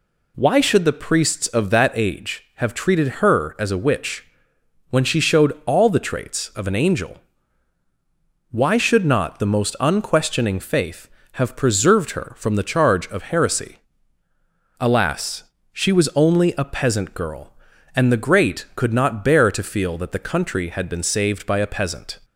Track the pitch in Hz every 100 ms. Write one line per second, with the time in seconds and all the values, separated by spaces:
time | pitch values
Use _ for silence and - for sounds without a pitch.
0 | _ _ _ - 139 262 277 208 165 147
1 | - 165 147 - - 117 98 113 131 113
2 | 104 - - - _ - 120 - - 180
3 | 139 - 208 123 78 - 104 92 95 -
4 | - - _ _ _ _ _ _ _ 127
5 | 127 165 - 160 147 - - 156 226 180
6 | - - - - - - 98 101 170 147
7 | 87 - _ _ _ _ _ _ _ _
8 | _ _ _ _ _ 110 139 233 - 233
9 | 165 117 80 - 101 104 101 - 139 202
10 | 208 160 - - 113 95 - 143 85 -
11 | - _ _ - 127 - 135 104 147 220
12 | 147 - - - 113 104 95 165 147 95
13 | - 101 - 165 123 - - - _ _
14 | _ _ _ _ _ _ _ _ 120 120
15 | 87 73 - - _ _ _ - 185 185
16 | 151 143 156 175 175 - 135 - 131 107
17 | 92 - 82 69 - - _ _ _ -
18 | 127 120 - 190 123 85 - - 120 117
19 | 131 110 127 156 110 95 98 107 92 82
20 | 90 95 - 170 180 95 85 95 87 87
21 | 85 107 104 101 - 101 104 - 92 67
22 | - - _